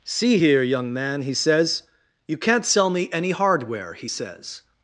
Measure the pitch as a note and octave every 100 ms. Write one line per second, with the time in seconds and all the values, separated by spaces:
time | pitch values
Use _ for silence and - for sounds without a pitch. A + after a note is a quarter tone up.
0 | - - A#3+ A3 D#3+ C3+ B2+ B2+ B2 B2+
1 | C#3 C#3+ C3+ B2 D#3 D#3 E3 - _ _
2 | _ _ - D#3 A3+ A#3+ - G#3 F#3+ F3+
3 | F#3 E3 F3+ F3 G3 E3+ A2+ A2 F2+ E2
4 | A2+ - G#2+ F2 - - _ _